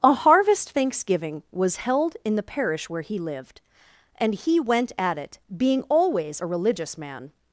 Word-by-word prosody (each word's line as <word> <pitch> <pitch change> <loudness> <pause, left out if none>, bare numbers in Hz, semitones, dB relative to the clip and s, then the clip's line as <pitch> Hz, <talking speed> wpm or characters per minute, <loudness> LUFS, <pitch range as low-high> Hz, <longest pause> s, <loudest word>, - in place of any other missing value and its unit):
A 260 +2 +9
harvest 375 +9 +5
thanksgiving 185 - -2
was 185 -1 0
held 285 +7 -1
in 215 0 0
the 210 - 0
parish 190 - -4
where 165 -1 -6
he 210 +6 -6
lived; 145 -7 -9 0.6
and 220 -1 +1
he 325 - +1
went 240 -4 +1
at 180 -4 -1
it, 145 - -13 0.2
being 265 +6 +1
always 300 - +1
a 175 - -4
religious 175 -2 -2
man. 140 -2 -13
210 Hz, 165 wpm, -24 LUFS, 165-265 Hz, 0.6 s, A